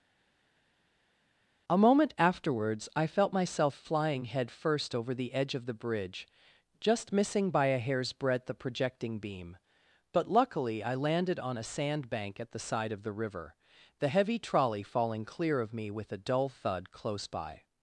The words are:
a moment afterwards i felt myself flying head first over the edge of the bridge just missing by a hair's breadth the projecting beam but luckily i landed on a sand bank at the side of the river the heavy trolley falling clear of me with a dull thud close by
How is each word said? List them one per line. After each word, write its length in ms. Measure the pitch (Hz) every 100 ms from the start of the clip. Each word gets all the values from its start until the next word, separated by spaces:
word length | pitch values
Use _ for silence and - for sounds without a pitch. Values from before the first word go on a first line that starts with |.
| _ _ _ _ _ _ _ _ _ _ _ _ _ _ _ _ -
a 80 | 180
moment 380 | 220 277 302 -
afterwards 720 | 170 180 165 120 107 110 -
i 120 | 147 156
felt 260 | - 202
myself 420 | 190 180 - 147
flying 500 | - - 156 156 135
head 280 | 127 131 120
first 420 | - 160 151 -
over 180 | 123 117
the 200 | 123 123
edge 200 | 135 139
of 140 | 135 120
the 80 |
bridge 540 | 110 120 110 92 - - _ _ _ _ _
just 320 | 208 226 -
missing 400 | 202 208 208 196
by 160 | 151 139
a 120 | 131
hair's 340 | 117 131 127
breadth 340 | - 135 127 -
the 80 |
projecting 640 | 127 131 117 127 _ 120 110
beam 380 | 104 95 87 90 _ _ _ _ _
but 160 | 175 -
luckily 540 | 202 262 165 123 110
i 120 | 107
landed 440 | 131 147 165 180 170
on 160 | 123 120
a 80 |
sand 440 | 117 - 143 151 120
bank 300 | 117 101 101
at 140 | 117
the 80 | 113
side 320 | - 117 110
of 100 | 101
the 100 | 110
river 440 | 104 110 90 76 _ _ - - _
the 100 | 143
heavy 320 | 180 202 233
trolley 440 | - 175 127 104
falling 420 | 98 123 117 110
clear 360 | 110 - 165 139
of 100 | 107
me 180 | 113 107
with 220 | 104 104
a 60 | 101
dull 320 | - 127 135
thud 400 | - 110 92 92
close 380 | - 117 101 -
by 360 | 95 78 76 _ _